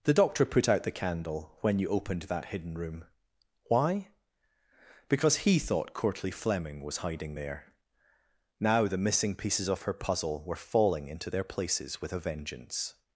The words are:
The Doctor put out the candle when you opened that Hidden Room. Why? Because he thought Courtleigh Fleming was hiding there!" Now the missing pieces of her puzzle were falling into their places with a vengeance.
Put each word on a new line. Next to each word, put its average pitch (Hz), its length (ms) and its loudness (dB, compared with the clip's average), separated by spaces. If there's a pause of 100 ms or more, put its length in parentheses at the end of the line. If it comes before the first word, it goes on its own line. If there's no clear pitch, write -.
The 147 120 4
Doctor 160 300 6
put - 220 4
out 104 140 6
the - 100 -4
candle 80 680 -4
when 104 160 4
you 95 120 2
opened 92 340 -2
that 87 220 -4
Hidden 85 300 -6
Room. 82 300 -8 (600)
Why? 165 440 2 (1000)
Because 143 280 4
he 190 220 4
thought - 340 -2
Courtleigh 95 380 -2
Fleming 82 500 -2
was 73 160 -6
hiding 80 400 -6
there!" 71 400 -8 (880)
Now 110 260 4
the 92 120 0
missing 101 360 0
pieces 98 340 -2
of 92 140 0
her 101 120 -2
puzzle 78 500 -2
were 82 100 -4
falling 90 520 2
into 82 240 -8
their 92 120 -2
places - 560 -6
with 87 140 -6
a 92 60 -4
vengeance. 76 760 -8 (180)